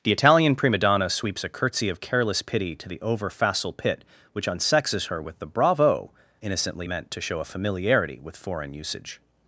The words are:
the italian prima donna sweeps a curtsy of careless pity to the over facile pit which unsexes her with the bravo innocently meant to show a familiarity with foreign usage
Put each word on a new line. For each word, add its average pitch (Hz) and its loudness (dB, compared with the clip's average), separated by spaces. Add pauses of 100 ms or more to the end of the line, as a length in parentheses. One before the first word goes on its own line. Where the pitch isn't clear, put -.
the 107 2
italian 151 6
prima 113 2
donna 101 4
sweeps - -4
a 92 -6
curtsy - -2
of 90 -4
careless 117 -2
pity 92 -4
to - -16
the 90 -10
over 104 -2
facile 98 0
pit - -4 (300)
which 104 -4
unsexes 101 0
her 82 -6
with 80 -12
the - -12
bravo 127 2 (300)
innocently 90 -4
meant 87 -6
to - -8
show 87 -4
a 76 -4
familiarity 95 -2
with 78 -14
foreign 76 -8
usage - -12 (280)